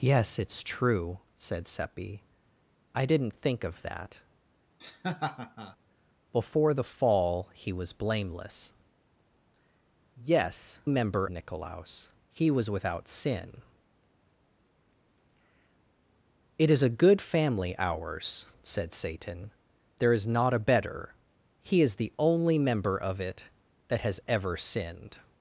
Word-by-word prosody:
"Yes 130 -5 +4
it's - - +1
true," 95 -8 0 0.2
said - - -4
Seppi; 100 -2 -5 0.7
"I 135 - +1
didn't 130 -7 +2
think 125 -3 -2
of 85 - -8
that." - - -11 2.1
"Before 155 -1 +2
the 130 -2 -1
Fall 90 -4 +2
he 100 - -7
was 90 -1 -7
blameless." 100 -5 -5 1.4
"Yes," 160 +8 +1
member 110 -8 +1
Nikolaus, 85 -2 -7 0.2
"he 160 -1 +1
was 120 -6 +1
without 100 -2 -4
sin." - - 0 3.0
"It 160 0 +5
is 145 -2 +6
a 120 -3 +2
good 195 +3 +8
family 120 - 0
ours," 85 -3 -1
said - - -2
Satan; 90 +5 -4 0.5
"there 120 0 +5
is 115 -2 +2
not 120 +2 +3
a 120 - +2
better. 105 - +1 0.5
He 185 -3 +3
is 130 -11 +4
the 110 0 -4
only 165 +1 +4
member 105 -8 +1
of 95 0 -4
it 95 0 -8 0.4
that - - -1
has - - 0
ever - - -1
sinned." 85 +2 -2
115 Hz, 110 wpm, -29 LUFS, 95-140 Hz, 3.0 s, good